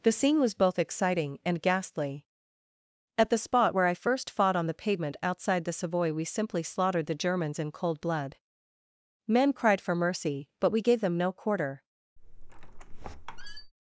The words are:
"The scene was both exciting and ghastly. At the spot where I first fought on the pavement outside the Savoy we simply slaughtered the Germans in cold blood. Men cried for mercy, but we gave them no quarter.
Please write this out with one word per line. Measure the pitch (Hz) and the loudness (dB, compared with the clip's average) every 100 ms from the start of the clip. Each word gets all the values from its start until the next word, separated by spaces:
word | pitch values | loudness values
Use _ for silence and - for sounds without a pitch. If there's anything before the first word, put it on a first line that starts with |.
"The | 226 | 2
scene | 220 277 311 | 2 2 4
was | 247 | 2
both | - 190 185 | 4 2 2
exciting | 165 - 185 175 147 139 | -4 0 0 0 -2 -4
and | - 170 | -4 0
ghastly. | 180 185 185 - 143 143 _ _ _ _ _ _ _ _ _ - | 0 0 -2 -6 -6 -6 _ _ _ _ _ _ _ _ _ 0
At | 220 | 2
the | 226 | 2
spot | - 247 208 | 2 2 4
where | 190 180 | 4 2
I | |
first | 175 - 254 - | 2 0 -2 -4
fought | - 190 | 2 2
on | 180 165 | 2 0
the | |
pavement | 160 214 190 151 - | -2 -2 -2 -2 -4
outside | 180 180 - 185 | -4 -4 -2 -2
the | 165 | -2
Savoy | - 170 175 170 | -6 -2 0 0
we | 156 | 0
simply | 165 - 214 175 | -4 -4 -4 -4
slaughtered | 160 - 185 175 156 | -4 0 0 0 -2
the | |
Germans | 156 180 185 156 147 | -2 0 0 -2 -4
in | 151 | -6
cold | - 175 160 | -4 -4 -2
blood. | 170 160 139 - _ _ _ _ _ _ _ _ - | -2 -2 -4 -10 _ _ _ _ _ _ _ _ 0
Men | 233 285 | 4 4
cried | 262 226 196 | 4 2 2
for | - 175 | 0 0
mercy, | 175 185 156 139 143 _ | 0 0 -4 -4 -8 _
but | 180 | 2
we | 220 | 4
gave | 214 240 | 4 2
them | 196 170 | 2 0
no | 180 | -2
quarter. | 185 220 202 139 135 _ _ _ - - - - - - - - - - - - 1077 1077 1077 - _ | -2 -2 -2 -2 -6 _ _ _ -20 -16 -12 -12 -10 -12 -12 -10 -8 -8 -10 -10 -8 -8 -10 -14 _